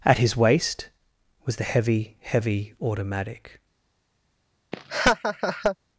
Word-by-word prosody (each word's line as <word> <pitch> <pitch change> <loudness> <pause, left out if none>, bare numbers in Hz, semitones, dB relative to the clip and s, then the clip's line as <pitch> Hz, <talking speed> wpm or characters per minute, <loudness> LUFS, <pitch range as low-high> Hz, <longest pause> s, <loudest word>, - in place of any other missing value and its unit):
At 135 - +7
his 115 -1 +3
waist 115 -2 +3 0.6
was - - -3
the - - -3
heavy 110 -2 0
heavy 110 -2 -2
automatic. 100 -1 -6
110 Hz, 80 wpm, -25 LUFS, 105-115 Hz, 0.6 s, At